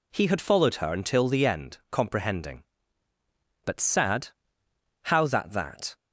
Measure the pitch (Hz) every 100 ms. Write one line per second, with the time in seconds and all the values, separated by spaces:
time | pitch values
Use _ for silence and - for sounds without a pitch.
0 | _ - 196 190 - 202 139 - 78 90
1 | 98 127 127 135 135 82 67 - _ -
2 | 113 107 104 95 76 65 _ _ _ _
3 | _ _ _ _ _ _ - - - -
4 | 156 110 - _ _ _ _ _ _ _
5 | - 165 151 123 85 101 71 - - -
6 | _